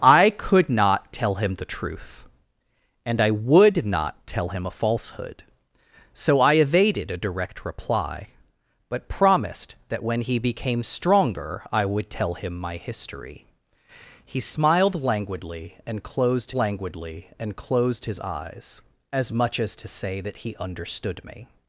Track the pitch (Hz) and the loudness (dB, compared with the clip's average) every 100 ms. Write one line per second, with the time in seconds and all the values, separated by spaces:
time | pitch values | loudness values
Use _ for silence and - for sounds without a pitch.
0 | 127 151 208 - - 190 165 113 101 98 | 10 8 6 2 4 4 4 4 4 2
1 | - - 113 95 104 95 - - 82 80 | -2 -2 -2 0 -2 -4 -8 -6 -6 -8
2 | - - - _ _ _ _ _ _ _ | -14 -20 -20 _ _ _ _ _ _ _
3 | 120 117 107 107 113 165 208 190 110 87 | -4 2 2 2 6 8 8 4 -2 -2
4 | 76 - - 113 90 92 90 - 110 113 | -2 -8 -6 -4 -4 -4 -6 -2 0 0
5 | - - 90 - _ _ _ _ _ _ | -4 -8 -12 -14 _ _ _ _ _ _
6 | _ - - 139 131 156 139 170 208 135 | _ -2 2 4 6 4 4 4 2 0
7 | 80 90 101 90 92 - - - - 110 | -6 -4 -4 -4 -6 -8 -10 -8 -2 -2
8 | 73 76 - _ _ _ _ _ _ 123 | -2 -8 -14 _ _ _ _ _ _ -8
9 | _ - 196 180 95 - - - _ 113 | _ 4 4 6 0 -6 -10 -12 _ -6
10 | 113 117 117 120 120 117 131 120 117 - | -2 -2 0 0 0 -2 -2 -2 -2 -4
11 | 175 202 147 87 73 87 - 110 101 101 | 2 4 4 -2 -8 -10 -4 -2 0 -2
12 | 104 - 92 85 92 87 87 87 - 113 | -4 -4 -4 -2 -6 -6 -8 -8 -8 -8
13 | - 69 62 73 _ _ _ _ _ - | -10 -12 -14 -16 _ _ _ _ _ -20
14 | - - _ 135 - - 151 170 196 180 | -20 -20 _ -2 -2 2 2 4 2 0
15 | 131 107 98 90 82 82 82 - - 107 | -2 -2 -4 -8 -8 -10 -12 -14 -10 -8
16 | - - 123 127 - 127 107 98 95 87 | -6 0 0 0 -2 -2 -2 -2 -8 -8
17 | 82 82 - - 110 - - 127 123 120 | -10 -12 -16 -10 -8 -8 -2 2 2 -2
18 | - 101 95 78 82 - - - _ _ | -6 -6 -6 -6 -8 -10 -8 -8 _ _
19 | _ 135 127 117 120 - 110 - - - | _ -4 -2 0 0 0 -4 -4 -4 -4
20 | 98 95 95 - 117 - 92 85 85 - | -4 -6 -8 -8 -12 -8 -8 -6 -8 -6
21 | 101 85 - - 123 _ | -6 -8 -12 -18 -20 _